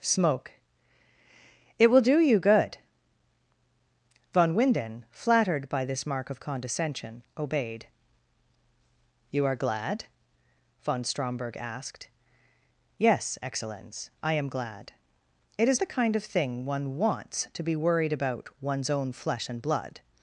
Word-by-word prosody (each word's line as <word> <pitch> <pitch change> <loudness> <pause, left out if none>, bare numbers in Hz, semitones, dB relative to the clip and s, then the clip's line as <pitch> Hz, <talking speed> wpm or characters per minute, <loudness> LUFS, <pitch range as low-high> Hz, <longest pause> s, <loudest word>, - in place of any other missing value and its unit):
Smoke. - - +2 1.2
It 230 +1 +8
will 260 +1 +10
do 265 +6 +6
you 270 -11 +6
good." 205 +4 +4 1.5
Von 170 -2 +5
Winden, 160 - +1
flattered 185 - +2
by 135 -1 -1
this 130 +1 -4
mark 135 -2 -4
of 135 - -8
condescension, 125 -3 -5 0.2
obeyed. 135 -7 -3 1.4
"You 145 0 +1
are 135 -1 +1
glad?" 110 -3 -3 0.8
von 125 - -1
Stromberg 125 -2 -3
asked. - - -9 0.9
"Yes, - - +3
Excellenz. 110 0 -7
I 155 +1 +1
am 145 -3 -1
glad. 120 -6 -8 0.6
It 225 +3 +4
is 265 -1 +4
the 390 - 0
kind 230 -7 +1
of 215 - -3
thing 135 -12 -2
one 140 -1 -4
wants 220 +5 -1
to 170 - -6
be 165 -1 -1
worried 165 -1 +2
about 130 -5 -3
one's 135 0 -2
own 135 -3 -1
flesh 120 -1 -4
and 120 -1 -8
blood. - - -3
140 Hz, 130 wpm, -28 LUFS, 125-180 Hz, 1.5 s, will